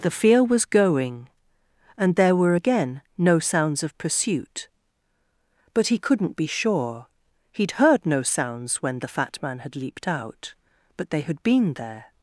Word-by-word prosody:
The 175 - 0
fear 225 +7 +5
was 240 -3 +3
going 130 - +1 0.7
and 190 -5 +1
there 185 0 +5
were 175 -1 +3
again 175 - 0 0.2
no 175 -2 +4
sounds 155 -3 0
of 150 -2 -7
pursuit. 175 - -2 1.0
But 225 -1 +2
he 235 -2 +1
couldn't 215 - -1
be 160 - -2
sure. 130 - -2 0.4
He'd 215 +4 -2
heard 295 - +6
no 140 -5 0
sounds 120 0 -2
when 130 -2 -5
the 130 0 -9
fat 135 - -4
man 130 -3 -6
had 120 - -14
leaped 130 -2 -10
out, - - -6 0.4
but - - -9
they 155 -2 -2
had 155 0 -7
been 235 - +3
there. 115 -3 -13
165 Hz, 160 wpm, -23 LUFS, 130-210 Hz, 1.0 s, heard